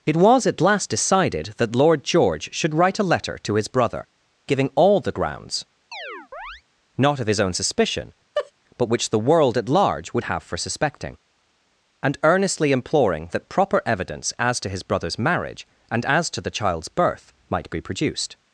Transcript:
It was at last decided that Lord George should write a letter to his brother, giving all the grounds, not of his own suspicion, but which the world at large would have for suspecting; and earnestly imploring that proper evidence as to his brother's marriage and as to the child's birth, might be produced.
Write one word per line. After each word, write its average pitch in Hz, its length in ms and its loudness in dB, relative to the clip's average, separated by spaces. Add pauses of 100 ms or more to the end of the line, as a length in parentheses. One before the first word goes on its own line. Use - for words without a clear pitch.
It 156 140 0
was 220 300 6
at 165 140 0
last 190 280 2
decided 110 680 0
that 113 180 0
Lord 147 280 6
George 101 480 2
should 160 220 -2
write 175 240 2
a 202 120 0
letter - 340 -2
to 107 100 -2
his 104 140 0
brother, 110 400 -2 (400)
giving 135 260 0
all 190 260 6
the 101 120 -2
grounds, 71 520 -6 (1300)
not 143 200 2
of 113 100 -4
his 104 120 0
own 92 140 0
suspicion, - 580 -2 (640)
but 117 120 -2
which 113 200 -2
the 107 140 0
world 139 340 4
at 110 120 -2
large 127 440 0
would 120 120 -2
have 87 200 -4
for - 140 -10
suspecting; 90 640 -6 (840)
and 139 220 -2
earnestly 170 480 2
imploring 110 580 0
that - 180 -6
proper - 380 0
evidence 87 540 -4
as 120 180 0
to - 100 -8
his 95 140 -6
brother's 87 380 -4
marriage 113 480 -4 (200)
and 117 160 -2
as 156 260 0
to - 100 -8
the 95 100 -4
child's 87 380 -4
birth, - 440 -2 (160)
might 87 220 -4
be 80 100 -4
produced. - 560 -6 (180)